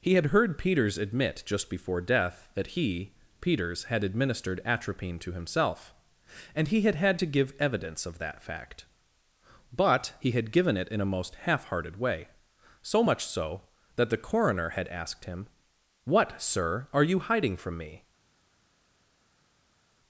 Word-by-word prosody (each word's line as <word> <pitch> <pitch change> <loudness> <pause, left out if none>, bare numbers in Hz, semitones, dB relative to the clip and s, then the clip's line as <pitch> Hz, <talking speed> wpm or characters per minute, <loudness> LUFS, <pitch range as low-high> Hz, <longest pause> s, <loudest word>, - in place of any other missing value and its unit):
He 185 +2 +4
had 180 -5 +5
heard 205 -1 +4
Peters 130 - +2
admit 115 +6 -1
just 100 -1 0
before 90 -1 -4
death 90 0 +1
that 95 - -3
he, 100 - -3 0.2
Peters, 85 - -1
had 115 -3 -1
administered 110 -2 -1
atropine 100 -7 -3
to 90 +2 -8
himself: 85 -2 -2 0.6
and 155 0 +1
he 220 +4 +3
had 215 -1 +4
had 190 +2 +3
to 185 - +1
give 140 -3 +1
evidence 110 - -1
of 85 -1 -10
that - - -8
fact. - - -11 0.9
But - - +3
he 130 - +1
had 115 -3 -1
given 175 - +4
it 90 - -3
in 105 -2 -3
a - - 0
most 90 -1 -3
half - - 0
hearted - - -5
way, - - -2 0.5
so - - +4
much - - +3
so, 90 +4 -3 0.3
that 120 -1 +2
the 115 - +1
coroner 100 - +1
had - - -4
asked - - -7
him: 90 +3 -10 0.6
'What, - - +3
sir, 115 +11 +2
are 145 +1 +6
you 185 +5 +3
hiding 195 - +1
from 90 -1 -8
me?' 80 -2 -13
105 Hz, 160 wpm, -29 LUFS, 90-150 Hz, 0.9 s, are